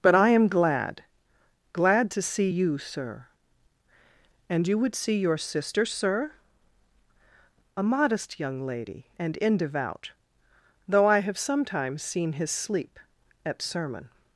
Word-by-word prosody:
But 180 -1 +8
I 200 +4 +8
am 225 -2 +7
glad, 170 -8 +1 0.7
glad 195 +5 +4
to 200 - -2
see 195 +1 0
you, 175 -5 0
sir. 135 -6 -9 1.2
And 170 +1 0
you 205 +2 +2
would 260 +3 0
see 215 -2 0
your 170 -5 +1
sister, 155 +7 -1
sir? 220 +6 -1 1.4
A 195 - -2
modest 225 - +1
young 135 -2 -5
lady, 120 -2 -9
and 165 -2 -4
indevout, 165 - -1 0.8
though 200 +1 +6
I 210 -1 +7
have 200 0 -4
sometimes 155 - -2
seen 165 -4 -3
his 160 +1 -3
sleep - - -3 0.5
at - - -5
sermon. - - -5
185 Hz, 130 wpm, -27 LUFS, 155-210 Hz, 1.4 s, But